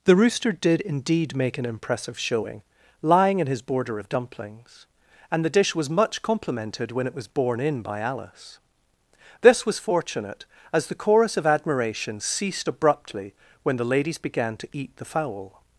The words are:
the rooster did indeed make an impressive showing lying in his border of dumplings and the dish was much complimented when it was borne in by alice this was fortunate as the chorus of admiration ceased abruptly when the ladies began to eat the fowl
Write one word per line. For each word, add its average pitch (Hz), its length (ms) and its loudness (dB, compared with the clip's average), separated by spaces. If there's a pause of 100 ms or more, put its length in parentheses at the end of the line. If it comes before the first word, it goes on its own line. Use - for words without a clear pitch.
the 185 100 10
rooster 226 360 4
did 165 300 2
indeed 151 560 -2
make 131 240 0
an 123 60 -4
impressive 120 520 -6
showing 104 460 -4 (400)
lying 185 380 4
in 139 80 0
his 123 140 -4
border 120 360 -2
of 101 140 -10
dumplings 113 720 -8 (460)
and 165 120 0
the 160 60 0
dish 196 260 2
was 151 140 -2
much 190 320 0
complimented 120 720 -4
when 127 160 -2
it 123 80 -6
was 131 120 -10
borne 123 320 0
in 139 220 -2
by 104 200 -6
alice 110 580 -8 (800)
this - 240 8
was 214 140 -2
fortunate 120 680 -4 (260)
as 160 160 0
the 170 80 -8
chorus 220 420 2
of 160 100 0
admiration 123 760 0
ceased - 480 -4
abruptly 127 680 -2 (280)
when 135 140 0
the 120 80 -2
ladies 143 340 0
began 113 380 -4
to - 160 -12
eat 139 240 -10
the 127 80 -14
fowl 101 580 -6 (160)